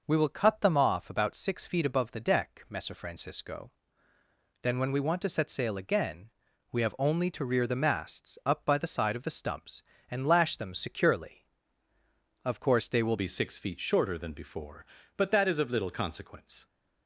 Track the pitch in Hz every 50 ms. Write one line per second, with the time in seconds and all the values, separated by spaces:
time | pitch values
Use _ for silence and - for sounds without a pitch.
0 | _ - 156 156 156 143 _ - - 214 214 - - 190 160 143 135 113 95 87
1 | - - 95 107 107 104 - - - - 185 - - - - 175 147 139 123 135
2 | 123 - - 113 - - 190 117 87 _ _ - - _ 104 95 - - 98 -
3 | - 87 85 87 - - - - - - 82 82 - - _ _ _ _ _ _
4 | _ _ _ _ _ _ _ _ _ _ _ _ - 123 123 127 131 135 135 143
5 | 135 151 170 185 - 185 - - 151 - - - 123 113 101 95 95 - 202 214
6 | 156 95 78 85 101 - _ _ _ _ _ _ _ _ - 117 117 113 - -
7 | 139 147 156 170 175 180 - - 147 123 127 127 123 120 127 127 143 151 113 80
8 | - - - - _ - - - _ 135 151 - _ - 143 143 - - - -
9 | 110 107 104 123 127 - - - - - 76 69 _ - - - _ _ _ _
10 | _ _ 127 131 135 143 165 175 170 - - - 110 95 90 - - - _ -
11 | - 165 120 87 78 - - _ _ _ _ _ _ _ _ _ _ _ _ _
12 | _ _ _ _ _ _ _ _ _ 127 117 - - 139 123 117 - - - 120
13 | 113 110 113 101 98 90 - - 113 - - - - 104 85 - - - - 190
14 | 131 98 90 80 76 80 76 - 85 - - - 76 73 73 67 - _ - -
15 | - _ _ - 196 - - 202 196 190 170 147 147 120 123 110 98 90 - -
16 | 104 82 - - 98 - - 76 _ - - - - _ _ _ _ _ _ _
17 | _